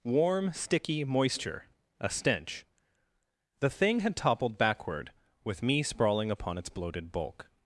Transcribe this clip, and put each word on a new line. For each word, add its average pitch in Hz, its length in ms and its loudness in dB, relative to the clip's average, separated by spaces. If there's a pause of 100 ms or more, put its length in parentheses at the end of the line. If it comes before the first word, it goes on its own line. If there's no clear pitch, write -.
Warm, 175 480 2
sticky 156 520 0
moisture... 135 600 0 (340)
a - 100 -2
stench... - 560 -2 (920)
The 139 100 2
thing 214 300 2
had 190 160 0
toppled 120 420 0
backward, 95 540 0 (320)
with 104 180 -6
me 139 220 2
sprawling 107 480 2
upon 90 260 -4
its 90 120 -8
bloated 85 420 -8
bulk. - 400 -8 (140)